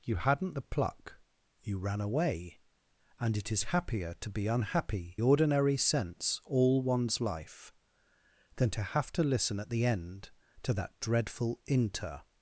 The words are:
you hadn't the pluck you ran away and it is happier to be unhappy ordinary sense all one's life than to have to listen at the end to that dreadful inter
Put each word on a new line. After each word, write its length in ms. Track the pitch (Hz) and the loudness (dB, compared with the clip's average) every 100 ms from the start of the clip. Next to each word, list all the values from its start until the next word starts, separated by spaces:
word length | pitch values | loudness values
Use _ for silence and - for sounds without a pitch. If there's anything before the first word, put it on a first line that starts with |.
you 120 | - 101 | -2 0
hadn't 360 | 131 139 185 | 2 2 -2
the 80 | 147 | -6
pluck 580 | - - 113 - - - _ _ _ _ | -4 -2 -2 -4 -20 -20 _ _ _ _
you 180 | - 95 | -6 -4
ran 220 | 98 101 | -2 -2
away 580 | 104 127 170 85 87 - _ _ _ _ _ _ | -2 0 0 -2 -8 -16 _ _ _ _ _ _
and 160 | 117 | 0
it 160 | 107 - | 0 -2
is 120 | 110 | -2
happier 500 | - 180 - 113 85 | 2 0 0 -4 -4
to 140 | 85 107 | -8 -6
be 180 | 104 104 | -2 0
unhappy 720 | 117 107 170 - 101 85 98 | 0 2 0 0 -4 -6 0
ordinary 560 | 120 143 156 143 139 139 | 4 6 6 4 2 2
sense 640 | - 147 87 85 - - | 0 0 -2 -6 -6 -6
all 380 | - 131 127 135 | -2 4 6 4
one's 380 | 127 123 120 - | 2 0 0 0
life 520 | 113 82 76 - - _ _ _ _ _ _ _ _ - | -2 -4 -8 -18 -20 _ _ _ _ _ _ _ _ 0
than 120 | 123 | 0
to 120 | 107 | 0
have 300 | 101 151 - | -2 -2 -2
to 100 | - | 0
listen 360 | 151 127 - 101 | 2 2 0 -4
at 100 | 104 | -4
the 160 | 117 | 0
end 460 | 123 104 85 95 - - _ - | 2 0 -4 -12 -16 -20 _ -6
to 100 | - | -2
that 260 | 101 92 _ | -2 -4 _
dreadful 600 | - 117 110 - 117 120 | 0 0 0 -4 -4 -4
inter 580 | - 135 110 - 87 71 - _ | 0 2 2 -2 -8 -10 -16 _